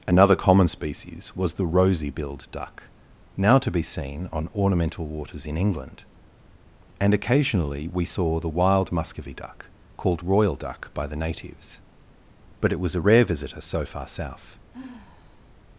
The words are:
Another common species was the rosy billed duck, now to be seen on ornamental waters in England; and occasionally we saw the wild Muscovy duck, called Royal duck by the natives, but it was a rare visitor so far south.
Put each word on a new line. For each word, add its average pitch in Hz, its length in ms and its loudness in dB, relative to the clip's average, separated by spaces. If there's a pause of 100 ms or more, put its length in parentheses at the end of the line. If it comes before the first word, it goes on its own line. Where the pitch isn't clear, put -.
Another 95 280 8
common 95 320 6
species 82 680 -8
was 90 180 -2
the 98 120 -4
rosy 87 440 2
billed 69 420 -10
duck, - 380 -14 (480)
now 107 220 6
to 120 100 0
be 87 140 0
seen 76 480 -6
on 78 240 -4
ornamental 87 520 0
waters 76 380 -10
in 76 120 -4
England; 82 480 -2 (960)
and 101 140 4
occasionally 95 760 0
we 87 160 -2
saw 82 360 0
the 80 160 -4
wild 95 360 2
Muscovy 76 440 -4
duck, - 340 -16 (280)
called 87 260 0
Royal 95 340 2
duck - 380 -12
by 73 120 -4
the 76 120 -8
natives, - 640 -8 (800)
but 95 100 2
it 82 80 -2
was 87 160 -2
a 85 60 0
rare 107 260 6
visitor 73 380 -4
so 76 240 -4
far 69 200 -12
south. - 520 -10 (1200)